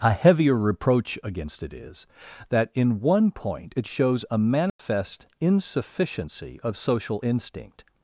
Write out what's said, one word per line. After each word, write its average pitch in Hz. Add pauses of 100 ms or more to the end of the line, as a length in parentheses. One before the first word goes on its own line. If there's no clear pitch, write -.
A 113
heavier 151
reproach 110
against 85
it 76
is, - (420)
that 113
in 123
one 190
point -
it 123
shows 127
a 110
manifest 117 (140)
insufficiency 147
of 117
social 113
instinct. - (200)